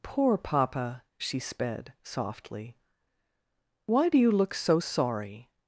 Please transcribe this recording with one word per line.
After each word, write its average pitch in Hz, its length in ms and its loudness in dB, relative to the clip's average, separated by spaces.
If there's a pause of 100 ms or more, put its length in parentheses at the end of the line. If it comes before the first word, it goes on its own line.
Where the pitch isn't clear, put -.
"Poor 262 340 2
papa!" 127 640 -2 (140)
she - 220 -6
sped, - 540 -6 (100)
softly. 110 760 -8 (1080)
"Why 277 240 2
do 311 80 4
you 240 140 8
look 196 220 2
so 165 260 2
sorry? 117 720 -4 (180)